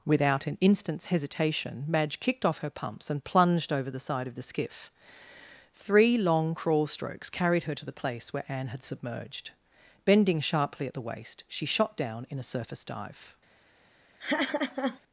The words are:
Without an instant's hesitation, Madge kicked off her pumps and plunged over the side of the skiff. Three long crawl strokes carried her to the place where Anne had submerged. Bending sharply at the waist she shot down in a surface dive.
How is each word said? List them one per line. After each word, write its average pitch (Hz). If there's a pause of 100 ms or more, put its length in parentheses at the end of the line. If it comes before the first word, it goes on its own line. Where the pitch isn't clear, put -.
Without 143
an 147
instant's 190
hesitation, 156
Madge 156
kicked -
off 165
her 147
pumps -
and 147
plunged 175
over 135
the 131
side 131
of 120
the 131
skiff. - (840)
Three 226
long 165
crawl 151
strokes -
carried 175
her 147
to 143
the 135
place 120
where 143
Anne 131
had 127
submerged. - (540)
Bending 190
sharply 139
at 123
the 127
waist 113
she -
shot -
down 117
in 139
a 127
surface -
dive. - (1800)